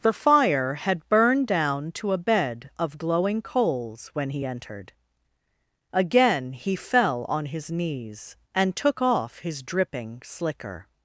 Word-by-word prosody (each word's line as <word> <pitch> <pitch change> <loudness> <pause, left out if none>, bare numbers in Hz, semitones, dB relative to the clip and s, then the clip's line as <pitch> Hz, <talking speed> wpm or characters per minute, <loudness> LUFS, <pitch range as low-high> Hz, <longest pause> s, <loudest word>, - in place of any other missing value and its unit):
The 225 - +4
fire 215 - +4
had 170 +1 -2
burned 240 +5 +5
down 155 - 0
to 205 +2 -4
a 190 - +2
bed 140 - 0
of 160 -3 -3
glowing 175 +7 0
coals 125 - -2
when 145 -3 -3
he 140 0 -5
entered. 120 -7 -9 1.0
Again 185 - +4
he 160 +10 -3
fell 185 - +2
on 150 0 -2
his 155 +2 -8
knees, 130 -11 -6 0.2
and 190 -1 +2
took 285 -3 +1
off 245 - 0
his 160 -5 -7
dripping 130 -7 -4
slicker. 140 - -7
160 Hz, 140 wpm, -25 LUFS, 130-200 Hz, 1.0 s, burned